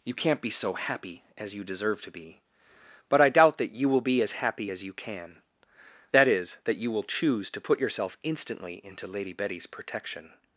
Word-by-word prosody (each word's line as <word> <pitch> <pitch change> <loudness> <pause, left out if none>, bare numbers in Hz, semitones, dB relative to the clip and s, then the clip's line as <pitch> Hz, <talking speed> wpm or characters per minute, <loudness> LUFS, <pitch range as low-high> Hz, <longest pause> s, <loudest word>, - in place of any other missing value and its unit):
You 125 - -6
can't 155 +3 +1
be 115 - -3
so - - -3
happy 90 -2 -6
as 105 -2 -9
you 100 0 -9
deserve 100 +2 -3
to - - -12
be: 80 -1 -17 0.7
but 140 +1 +7
I 145 - +9
doubt 160 +2 +7
that - - -2
you 140 - 0
will 135 -1 +4
be 130 -1 +2
as - - -1
happy 110 -4 -3
as 95 0 -8
you 95 0 -10
can; 85 -7 -11 0.7
that 135 0 +9
is, 90 -6 +1
that - - -1
you 120 -1 -3
will 110 - -2
choose - - -1
to - - -8
put - - +1
yourself 95 -1 -2
instantly 115 - -6
into 100 -1 -12
Lady 95 -1 -7
Betty's 95 -3 -5
protection. - - -10
105 Hz, 205 wpm, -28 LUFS, 95-130 Hz, 0.7 s, I